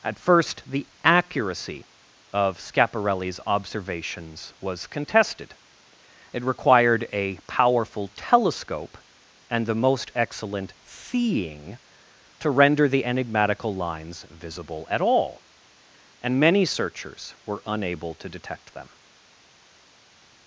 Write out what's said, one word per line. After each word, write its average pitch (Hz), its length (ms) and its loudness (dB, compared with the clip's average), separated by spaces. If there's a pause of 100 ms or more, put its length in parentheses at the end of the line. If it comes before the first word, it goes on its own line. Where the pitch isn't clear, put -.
At 113 140 -4
first - 480 2
the 135 220 -6 (160)
accuracy 110 800 2 (480)
of 98 260 0
Schiaparelli's 101 880 0
observations 90 1120 -6
was 92 280 -6
contested; - 680 0 (800)
it 123 100 -4
required 120 720 4
a 98 320 -2
powerful 120 640 0
telescope, 131 880 0 (540)
and 117 160 0
the 110 100 0
most 127 400 0
excellent 101 680 -4
"seeing," 101 960 -4 (600)
to 156 100 0
render 143 380 6
the 135 160 2
enigmatical 110 720 0
lines 82 560 -6
visible 82 580 -10
at 113 140 -2
all, 175 400 0 (800)
and 127 160 0
many 175 260 6
searchers - 680 -6 (100)
were 101 220 -6
unable 90 480 -4
to - 140 -14
detect 82 460 -14
them. 69 160 -16 (1600)